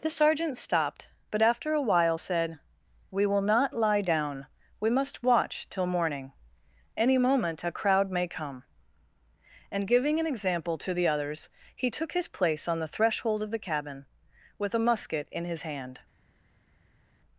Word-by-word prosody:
The 315 Hz, -, 0 dB
sergeant 310 Hz, -2 st, +4 dB
stopped, -, -, +1 dB, 0.2 s
but 215 Hz, +1 st, +1 dB
after 240 Hz, +7 st, +2 dB
a 305 Hz, -, +2 dB
while 170 Hz, -9 st, +3 dB
said, 165 Hz, -2 st, 0 dB, 0.5 s
"We 195 Hz, +1 st, +1 dB
will 200 Hz, 0 st, +2 dB
not 225 Hz, +7 st, +2 dB
lie 215 Hz, -2 st, +2 dB
down; 150 Hz, -7 st, -1 dB, 0.3 s
we 215 Hz, -, +1 dB
must 270 Hz, +3 st, 0 dB
watch 245 Hz, -1 st, +2 dB
till 185 Hz, -2 st, -2 dB
morning. 160 Hz, -7 st, -2 dB, 0.6 s
Any 255 Hz, +3 st, +4 dB
moment 245 Hz, -, +1 dB
a 170 Hz, -, -1 dB
crowd 195 Hz, -1 st, +2 dB
may 180 Hz, -1 st, 0 dB
come." 145 Hz, -6 st, -8 dB, 1.1 s
And 200 Hz, 0 st, -2 dB
giving 255 Hz, +8 st, +3 dB
an 325 Hz, -, 0 dB
example 180 Hz, -, -2 dB
to 185 Hz, +6 st, -3 dB
the 175 Hz, -1 st, +2 dB
others, 150 Hz, 0 st, -2 dB, 0.3 s
he 250 Hz, -1 st, 0 dB
took 315 Hz, +7 st, -4 dB
his 355 Hz, -1 st, +2 dB
place 160 Hz, -5 st, +1 dB
on 165 Hz, -1 st, -1 dB
the 160 Hz, -, -3 dB
threshold 220 Hz, +2 st, 0 dB
of 215 Hz, -, -4 dB
the 225 Hz, 0 st, -3 dB
cabin 145 Hz, -6 st, -5 dB, 0.5 s
with 205 Hz, +1 st, -3 dB
a 230 Hz, 0 st, +2 dB
musket 185 Hz, -10 st, +2 dB
in 170 Hz, -, -5 dB
his 170 Hz, -1 st, -4 dB
hand. 135 Hz, -5 st, -8 dB
195 Hz, 160 wpm, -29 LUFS, 165-240 Hz, 1.1 s, sergeant